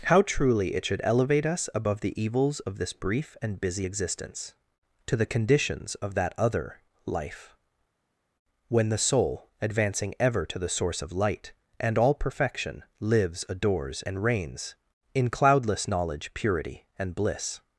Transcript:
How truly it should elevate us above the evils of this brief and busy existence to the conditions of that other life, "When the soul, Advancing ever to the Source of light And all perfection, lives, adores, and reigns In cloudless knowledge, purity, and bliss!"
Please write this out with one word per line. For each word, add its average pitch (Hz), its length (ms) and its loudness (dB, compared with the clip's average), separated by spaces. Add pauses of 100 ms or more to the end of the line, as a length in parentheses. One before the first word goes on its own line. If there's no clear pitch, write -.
How 185 180 6
truly 117 500 2
it - 120 -2
should - 180 -2
elevate 131 420 4
us 165 300 -2
above 107 260 0
the - 200 -2
evils 131 400 0
of - 160 -6
this - 140 -4
brief 113 500 -4
and 104 200 -4
busy 95 260 -2
existence - 720 -6 (540)
to 123 100 0
the 110 80 2
conditions - 720 2
of 98 200 -6
that 90 220 0
other 104 440 -2 (260)
life, - 480 -8 (1160)
"When 113 180 2
the 107 100 0
soul, 87 520 0 (100)
Advancing 104 600 0
ever 117 240 2
to - 120 -10
the 90 120 -4
Source 87 320 -2
of 78 100 -8
light 95 400 -2 (300)
And 113 160 0
all 127 160 4
perfection, - 720 -4 (180)
lives, 104 480 2
adores, 90 540 -2
and 95 220 -6
reigns 92 520 -4 (400)
In 123 160 2
cloudless 135 560 4
knowledge, 87 480 -4
purity, 85 500 -2 (140)
and 92 160 -4
bliss!" - 460 -4 (180)